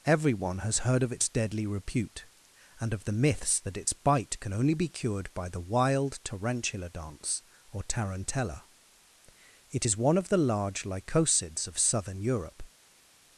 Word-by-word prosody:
Everyone 130 - +2
has 110 +2 +2
heard 125 +2 +2
of 130 - 0
its 125 - +2
deadly 110 -3 -2
repute, 100 -2 -5 0.5
and 115 -1 -3
of 110 -4 -4
the 110 - -4
myths 130 +8 +3
that - - -8
its - - +1
bite 140 0 +1
can 105 - -8
only 130 +10 +3
be 170 0 -1
cured 100 -8 -5
by 90 -1 -6
the 90 0 -8
wild 130 +8 +1
tarantula 105 -3 -3
dance 80 -4 -4 0.3
or 100 - -8
tarantella. 105 +4 -3 1.1
It - - -2
is 115 -5 +4
one 145 +9 +4
of 190 -2 0
the 200 - +4
large 105 - +1
Lycosids 95 - +2
of 90 -2 -14
southern 100 -1 +3
Europe. 120 0 -3
110 Hz, 155 wpm, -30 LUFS, 95-130 Hz, 1.1 s, is